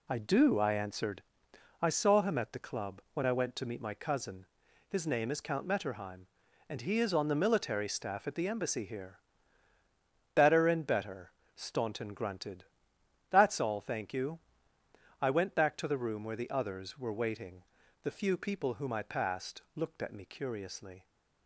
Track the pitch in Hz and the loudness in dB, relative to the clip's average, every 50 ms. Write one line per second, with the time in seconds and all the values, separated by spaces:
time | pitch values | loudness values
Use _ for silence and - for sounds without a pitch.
0 | _ - 139 117 107 - 185 240 302 277 139 104 104 107 107 104 104 104 - - | _ -2 -4 -4 2 4 6 6 8 6 6 6 4 4 4 2 0 -2 -4 -2
1 | - 104 98 - _ _ _ _ _ _ - - - - _ _ - 165 156 - | -2 -2 -4 -6 _ _ _ _ _ _ -20 -20 -20 -20 _ _ 0 0 0 4
2 | - 208 202 208 175 196 170 127 107 - - 120 - - - 117 101 98 92 95 | 6 6 6 6 6 4 0 0 -2 -2 -6 -12 -10 -6 -4 -4 -4 -4 -6 -10
3 | _ _ _ 156 131 127 123 127 127 123 123 - 131 117 120 120 - 107 104 _ | _ _ _ 0 2 2 2 2 0 0 -2 -6 -6 -6 -6 -6 -6 -8 -8 _
4 | - - 147 127 - - 95 92 92 _ _ _ _ _ _ _ _ _ - 190 | -4 -2 -2 -2 -4 -8 -10 -14 -16 _ _ _ _ _ _ _ _ _ -6 -4
5 | 156 160 135 117 113 117 147 - - - 147 135 - - 101 101 - 147 113 98 | -2 0 0 0 0 -2 -2 -4 -4 -4 -4 -4 -2 -2 -2 -2 -2 -4 -6 -6
6 | 101 92 92 92 95 _ _ _ _ _ _ _ _ _ 156 123 117 165 208 226 | -8 -10 -12 -14 -18 _ _ _ _ _ _ _ _ _ -8 -6 -2 0 0 2
7 | 233 208 180 151 147 151 147 147 175 226 233 202 - - 113 104 104 101 - - | 2 2 2 2 2 2 2 2 4 4 2 2 2 0 -2 -2 -2 -2 -4 -6
8 | - 107 98 104 - 147 139 - 170 190 226 226 180 151 - 123 104 90 113 101 | -6 -6 -6 -4 -6 -6 -4 -4 -4 -4 -4 -4 -4 -4 -4 -4 -6 -6 -8 -10
9 | 92 92 98 _ _ _ _ _ _ _ _ _ _ _ _ _ _ _ _ _ | -10 -12 -16 _ _ _ _ _ _ _ _ _ _ _ _ _ _ _ _ _
10 | _ _ _ _ _ _ _ 156 143 151 160 165 165 165 170 165 151 - 127 101 | _ _ _ _ _ _ _ 6 6 8 8 6 6 4 2 0 0 0 0 0
11 | 101 104 95 95 90 - _ _ _ _ _ - - - - 147 117 110 104 - | 0 -4 -10 -12 -14 -18 _ _ _ _ _ -14 -14 -4 -2 -2 -2 -2 -4 -6
12 | 120 104 101 - 117 101 95 92 - 107 95 90 - _ _ _ _ _ _ _ | -8 -8 -6 -6 -6 -6 -6 -8 -10 -12 -12 -12 -16 _ _ _ _ _ _ _
13 | _ _ _ _ _ _ - 190 208 202 - - 127 110 107 101 - - 123 110 | _ _ _ _ _ _ 8 8 8 8 4 0 0 0 0 -4 -4 -4 -6 -6
14 | 104 - - 131 131 143 165 165 _ _ _ _ _ _ _ _ _ _ - _ | -6 -4 -4 -4 -4 -4 -6 -10 _ _ _ _ _ _ _ _ _ _ -20 _
15 | _ - - _ 143 135 135 160 185 202 - 170 156 - - - - 143 147 131 | _ -20 -8 _ -2 2 2 2 0 2 2 2 2 2 2 -4 -2 -2 -2 0
16 | 120 113 110 104 104 110 113 107 120 - 139 135 117 101 95 95 95 92 - 147 | 0 -2 -2 -2 -4 -6 -4 -4 -4 -2 -2 -2 -2 -2 -4 -6 -8 -10 -10 -6
17 | 127 117 104 107 120 113 110 104 107 90 92 92 - _ _ _ _ _ _ _ | -6 -4 -2 0 -2 -2 -2 -6 -10 -14 -14 -18 -20 _ _ _ _ _ _ _
18 | _ 143 - - 208 196 185 175 - 208 202 - - 131 117 - 143 131 117 107 | _ -8 -6 -2 0 0 0 0 0 -4 -4 -2 -2 -2 -2 -2 -4 -4 -4 -4
19 | 104 _ - - 113 95 92 92 - - - - _ _ _ 151 160 - _ - | -4 _ -2 -2 0 0 -2 -4 -6 -12 -14 -16 _ _ _ -6 -6 -6 _ -8
20 | 107 - 110 104 92 _ - - 143 131 117 104 98 92 - - - 95 92 92 | -8 -8 -8 -12 -14 _ -10 -6 -6 -6 -4 -6 -8 -10 -10 -12 -12 -14 -16 -18
21 | _ _ _ _ _ _ _ _ _ | _ _ _ _ _ _ _ _ _